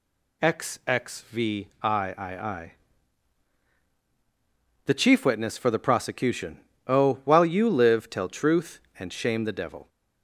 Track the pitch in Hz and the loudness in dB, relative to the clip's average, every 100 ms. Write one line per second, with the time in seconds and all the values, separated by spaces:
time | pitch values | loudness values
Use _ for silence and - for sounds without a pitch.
0 | _ _ _ _ 160 165 - - - 123 | _ _ _ _ -2 -2 -10 -10 -4 -4
1 | - - - 113 110 104 95 _ 110 107 | -4 -18 -10 -4 -2 -4 -10 _ -2 -2
2 | 95 95 92 92 107 90 82 _ _ _ | -4 -8 -10 -8 -8 -10 -14 _ _ _
3 | _ _ _ _ _ _ _ _ _ _ | _ _ _ _ _ _ _ _ _ _
4 | _ _ _ _ _ _ _ _ - 135 | _ _ _ _ _ _ _ _ -4 2
5 | 240 269 139 110 110 - 127 110 - 117 | 4 4 4 0 -6 -2 -2 0 2 0
6 | - - 127 110 87 - _ _ - 131 | 0 -4 -4 -2 -10 -14 _ _ 0 4
7 | 139 135 - 160 170 180 233 151 117 113 | 4 2 4 4 6 2 2 4 4 4
8 | - - 92 - 147 165 165 - _ - | -2 -6 -6 -2 0 0 -2 -20 _ -14
9 | 92 - 123 113 110 95 82 78 - _ | -12 -6 -4 -2 -4 -6 -10 -12 -20 _
10 | _ _ | _ _